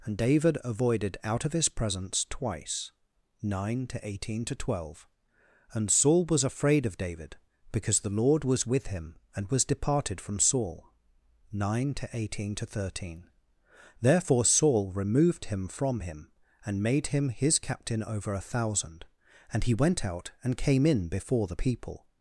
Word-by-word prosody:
And 105 -5 -6
David 150 +6 +4
avoided 115 -4 -1
out 115 +6 -2
of 155 - -2
his 165 -3 +4
presence 95 -6 -2
twice. - - -6 0.5
Nine 105 +5 -3
to 120 -3 -9
eighteen 105 +3 -6
to - - -4
twelve - - -7 0.7
And 110 -3 0
Saul 150 - +7
was 155 -4 +3
afraid 145 +1 +2
of 95 -7 -5
David, 85 -5 -9 0.3
because 110 -3 +2
the 105 - -5
LORD 135 +9 +3
was 130 -2 +1
with 130 0 0
him, 80 -5 -10 0.2
and 100 0 -6
was 130 -5 +4
departed 140 - -1
from 100 0 -8
Saul. 110 -6 +3 0.6
Nine 110 +7 -2
to - - -9
eighteen 105 -2 -5
to 115 - -6
thirteen 90 -5 -8 0.7
Therefore 140 -2 +4
Saul 100 - +6
removed 130 - +2
him 95 -3 -5
from 130 - -3
him, 80 -4 -12 0.3
and 100 -1 -3
made 135 +7 +1
him 140 -1 0
his 135 +7 +3
captain 115 -4 -5
over 105 -1 -6
a 100 - -4
thousand; 105 -8 -3 0.5
and 110 -2 -2
he 120 - +3
went 160 - +2
out 90 -3 -7
and 125 0 -2
came 140 -1 +3
in 115 - +2
before 100 +4 -1
the 90 -1 -10
people. 125 +5 -5
115 Hz, 160 wpm, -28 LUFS, 100-135 Hz, 0.7 s, Saul